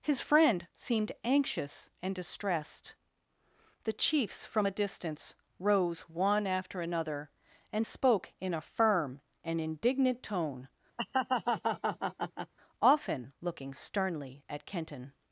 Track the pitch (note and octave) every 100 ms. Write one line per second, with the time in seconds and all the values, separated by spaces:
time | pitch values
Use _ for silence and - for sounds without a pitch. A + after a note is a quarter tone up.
0 | - C4+ - D4+ D#4 F3+ - - - A3+
1 | G#3+ - A#3 C#4+ C4+ - D3 - - _
2 | F#3+ F3+ F3 - G#3 E3 D3+ - - -
3 | _ _ _ _ _ _ _ _ - -
4 | - D4+ G#3+ - - A3 G3+ F#3+ G3+ -
5 | E3 D3+ - - _ _ F#3+ G3+ F3 E3+
6 | - E3 G3 G#3 G3+ F#3 F#3 F#3+ E3+ E3+
7 | D#3 D3 D3 _ _ _ _ G#3+ A3+ -
8 | C4 G#3 - _ F#3+ E3 - - A3 F#3+
9 | C#3 C#3 _ _ E3 E3 D#3+ D#3+ A#3+ C4
10 | B3+ B3 - G3 D#3 B2+ C3 _ _ -
11 | F#3+ C4 - B3 - A3+ A3+ - G#3+ F3
12 | - - F3 - F3 _ _ _ A#3+ D4
13 | - C#3 B2 _ F3 E3+ C3+ C3+ - G3+
14 | F#3+ D#3+ C3+ C#3 - D3 - F#3+ D#3+ C#3
15 | C3 _ _